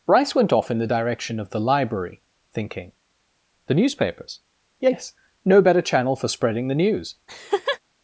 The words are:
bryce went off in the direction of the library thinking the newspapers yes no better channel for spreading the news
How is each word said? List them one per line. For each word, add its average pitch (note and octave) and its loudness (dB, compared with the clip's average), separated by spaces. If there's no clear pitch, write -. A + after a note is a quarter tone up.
bryce A#3+ 4
went - 4
off A2+ 0
in A2+ -2
the A2+ -2
direction A#2 -4
of G#2 -8
the A2 -4
library A2+ -2
thinking G2+ -10
the C3+ 0
newspapers E3 -2
yes - -2
no F#3+ 6
better F3+ 4
channel C3 0
for C3 -4
spreading A#2+ -2
the C3+ -2
news F3+ -2